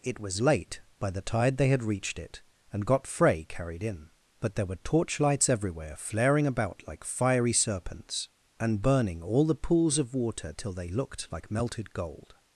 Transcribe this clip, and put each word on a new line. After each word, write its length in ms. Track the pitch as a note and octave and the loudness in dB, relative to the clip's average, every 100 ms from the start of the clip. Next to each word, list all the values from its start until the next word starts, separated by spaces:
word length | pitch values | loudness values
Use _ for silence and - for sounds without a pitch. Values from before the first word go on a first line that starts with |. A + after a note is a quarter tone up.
It 160 | B2+ A2+ | -6 -6
was 220 | G2+ F#2 | -6 0
late 400 | C3+ B2 - - - _ | 2 2 -2 -12 -12 _
by 120 | G2+ | -4
the 100 | F#2 | -4
tide 360 | - A2+ B2 C3+ | -2 2 2 4
they 120 | C#3 | 2
had 140 | C3+ | 2
reached 340 | A2 G2 - - | 0 -2 -4 -8
it 240 | D#2 - - _ _ | -12 -16 -20 _ _
and 120 | G2+ | -4
got 200 | G2+ C3 | 2 2
Frey 380 | - - E3 E2 | 0 4 4 4
carried 400 | D#2 - E2+ E2+ | -4 -8 -8 -6
in; 260 | A2 F2 D#2+ _ _ _ | -6 -6 -14 _ _ _
but 160 | A#2 | -4
there 100 | G#2 | -2
were 120 | F#2 F#2 | -4 -4
torchlights 720 | - D#3 F3+ - D3 C#3+ - | 2 2 2 0 0 2 2
everywhere 460 | A#2+ G2 D#2+ D#2 | 2 0 -6 -10
flaring 520 | - - G#2 B2+ D3 D3 | -10 -6 2 4 4 2
about 360 | A#2+ G2+ - - | 0 -2 -6 -14
like 160 | D#2 | -12
fiery 500 | - - B2+ B2+ A#2+ | -8 0 2 4 4
serpents, 760 | A2+ - F#2+ - F2+ - - - _ _ _ | 2 2 -2 -6 -10 -8 -8 -8 _ _ _
and 220 | A2+ G#2+ | 0 2
burning 400 | B2+ C3+ G#2+ E2+ | 4 4 2 -4
all 240 | E2+ B2 | 0 2
the 100 | D#3+ | 4
pools 420 | C#3+ - E3+ E3 D3 | 2 4 4 4 2
of 160 | B2 | 0
water 400 | C3 A#2 - D#2+ | 0 -2 -4 -10
till 200 | - G#2+ | -8 -8
they 140 | F#2 F2 | -6 -4
looked 440 | G2+ C3+ - - | -2 -4 -8 -10
like 200 | E2 - | -10 -4
melted 420 | G#2+ A#2+ - G2+ | -4 -2 -4 -8
gold. 420 | - E2+ C#2+ - - _ | -6 -6 -10 -18 -20 _